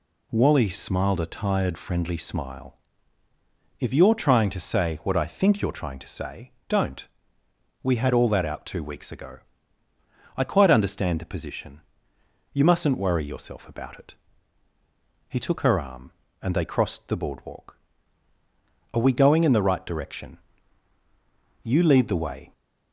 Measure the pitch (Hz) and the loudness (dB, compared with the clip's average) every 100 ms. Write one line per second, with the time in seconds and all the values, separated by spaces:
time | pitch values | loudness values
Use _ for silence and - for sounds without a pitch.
0 | _ _ _ 113 135 147 104 - - 92 | _ _ _ 2 4 4 2 -2 -2 0
1 | 98 90 82 - 101 95 95 85 - 87 | 2 0 -2 -4 -2 0 0 -4 -4 -2
2 | 85 85 - 82 67 67 65 _ _ _ | -2 -6 -4 -6 -6 -12 -16 _ _ _
3 | _ _ _ _ _ _ _ _ 120 131 | _ _ _ _ _ _ _ _ -2 4
4 | 196 214 - 123 104 92 - 107 85 80 | 4 4 4 4 4 -2 -2 0 0 -2
5 | 98 87 78 - 196 202 90 - 73 67 | 0 0 -2 0 0 2 -2 -4 -10 -10
6 | - - 71 73 127 _ _ 208 98 65 | -12 -10 -10 -10 -18 _ _ -4 -4 -8
7 | - _ _ _ _ _ _ _ 131 120 | -20 _ _ _ _ _ _ _ -2 0
8 | 131 123 120 101 80 76 - 92 73 73 | 2 2 2 2 -2 -6 -8 -8 -6 -10
9 | - - 67 67 _ _ _ _ _ _ | -12 -14 -14 -18 _ _ _ _ _ _
10 | _ _ - - 131 196 190 131 98 - | _ _ -14 -6 0 4 6 6 2 0
11 | 92 82 82 85 73 - - 71 _ _ | 0 0 -4 -10 -10 -12 -14 -20 _ _
12 | _ _ _ _ _ 139 160 170 151 123 | _ _ _ _ _ 2 2 4 0 0
13 | 95 85 73 69 - 67 - 67 67 - | 0 0 -2 -10 -12 -16 -14 -12 -12 -14
14 | - - _ _ _ _ _ _ _ _ | -20 -20 _ _ _ _ _ _ _ _
15 | _ _ _ 127 - 170 139 92 69 64 | _ _ _ -6 -4 0 2 2 -2 -14
16 | 65 _ _ _ 95 90 82 - 107 - | -18 _ _ _ -2 -2 -2 0 0 -2
17 | - 95 80 67 - 71 - _ _ _ | -6 -6 -4 -8 -12 -16 -20 _ _ _
18 | _ _ _ _ _ _ _ _ _ 113 | _ _ _ _ _ _ _ _ _ 0
19 | 127 120 139 160 165 117 95 92 - 80 | 2 4 4 6 4 4 2 0 -4 -6
20 | 73 - 65 - _ _ _ _ _ _ | -6 -12 -16 -18 _ _ _ _ _ _
21 | _ _ _ _ _ _ 117 143 170 135 | _ _ _ _ _ _ 0 2 6 4
22 | 107 85 76 69 - _ _ _ _ | 4 -2 -2 -8 -16 _ _ _ _